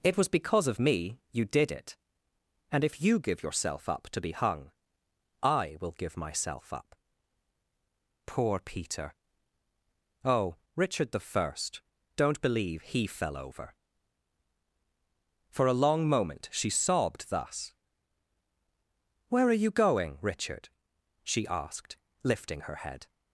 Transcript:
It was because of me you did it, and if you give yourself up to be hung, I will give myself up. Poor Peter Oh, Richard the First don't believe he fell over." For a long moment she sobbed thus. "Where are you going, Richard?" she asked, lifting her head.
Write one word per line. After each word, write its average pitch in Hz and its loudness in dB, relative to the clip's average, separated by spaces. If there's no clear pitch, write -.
It 185 4
was 196 4
because 185 4
of 117 -2
me 113 2
you 117 0
did 147 2
it, - -10
and 143 2
if 151 -2
you 214 4
give 95 -2
yourself 76 -4
up - -4
to - -4
be 87 -4
hung, 80 -2
I 110 0
will 87 -6
give - -8
myself 78 -6
up. - -12
Poor 107 0
Peter - -8
Oh, 107 2
Richard 170 0
the 107 -2
First - -2
don't 147 2
believe 104 0
he 117 -2
fell 76 -4
over." 67 -12
For 131 2
a 127 4
long 156 4
moment 98 0
she - -2
sobbed - 0
thus. - -6
"Where 247 4
are 226 4
you 220 4
going, 101 4
Richard?" - -4
she - -2
asked, - -6
lifting 95 -2
her 76 -10
head. 65 -12